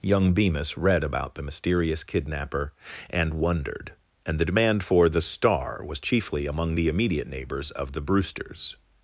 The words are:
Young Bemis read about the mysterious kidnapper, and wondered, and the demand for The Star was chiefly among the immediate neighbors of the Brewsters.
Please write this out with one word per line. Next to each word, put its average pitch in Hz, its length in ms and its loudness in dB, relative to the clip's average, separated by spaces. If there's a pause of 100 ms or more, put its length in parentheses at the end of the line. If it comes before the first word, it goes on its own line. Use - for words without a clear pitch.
Young 95 320 4
Bemis 87 440 2
read 85 260 4
about 67 320 -4
the - 80 -8
mysterious 82 600 0
kidnapper, 73 720 -4 (360)
and 80 260 0
wondered, 80 580 -2 (320)
and 78 140 -2
the 82 60 4
demand 107 380 2
for 87 260 6
The 80 120 2
Star 67 640 0
was 73 160 -8
chiefly 76 480 -2
among 80 280 -2
the 82 140 2
immediate 90 400 0
neighbors 69 440 -8
of 67 200 -6
the 78 100 -6
Brewsters. - 760 -2 (280)